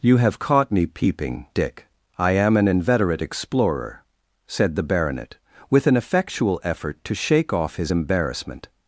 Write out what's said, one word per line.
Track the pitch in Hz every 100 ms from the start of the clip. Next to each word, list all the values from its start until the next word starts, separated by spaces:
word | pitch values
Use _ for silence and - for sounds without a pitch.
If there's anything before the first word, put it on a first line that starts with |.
"You | 123 123
have | 117 -
caught | - 139 139
me | 98 85
peeping, | - 101 80 67 62 -
Dick. | - 69 - _ _ _ -
I | 90
am | 95 104 107
an | 101
inveterate | 92 87 123 95 80
explorer," | 78 - - 131 104 69 57 - _ _ _ _ _
said | - 95
the | 78
baronet, | 76 90 78 64 57 - _ - -
with | 135
an | 147
effectual | 127 - 185 185 - 107 87
effort | 90 82 78 -
to | -
shake | 107 - 156 160
off | 92 78
his | - 80
embarrassment. | 87 76 92 73 - - 65 - _